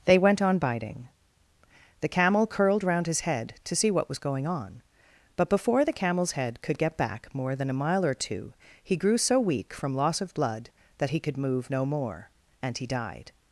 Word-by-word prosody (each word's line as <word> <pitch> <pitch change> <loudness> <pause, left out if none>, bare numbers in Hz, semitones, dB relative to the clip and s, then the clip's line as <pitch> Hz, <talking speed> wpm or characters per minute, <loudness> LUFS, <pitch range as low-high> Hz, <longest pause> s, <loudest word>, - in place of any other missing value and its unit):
They 185 +1 +9
went 200 +2 +6
on 190 -1 +4
biting. 125 -3 -4 0.9
The 155 - 0
Camel 185 +7 +4
curled 200 0 +3
round 175 -2 +1
his 165 -2 +1
head 150 -9 -3
to 175 - -5
see 215 +5 +4
what 165 -5 0
was 135 - -5
going 140 -1 -3
on; 120 - -6 0.5
but 175 -2 +1
before 235 +8 +3
the 325 - 0
Camel's 180 - 0
head 120 -3 -5
could 155 - -3
get 160 0 -1
back 115 - -3
more 130 0 -3
than 135 0 -3
a - - -2
mile 165 +8 +1
or 135 -6 +1
two, - - -6 0.3
he 190 - 0
grew 200 +7 +3
so 250 +2 +5
weak 175 - -1
from 140 -2 -4
loss 150 +6 +1
of 190 -3 -7
blood, 115 -6 -3 0.3
that 145 -2 -1
he 160 +2 -1
could 150 -3 -5
move 130 -1 -2
no 135 -1 -1
more, 135 -7 -4 0.3
and 125 -2 -4
he 130 - -6
died. 120 -4 -6
155 Hz, 210 wpm, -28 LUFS, 130-185 Hz, 0.9 s, They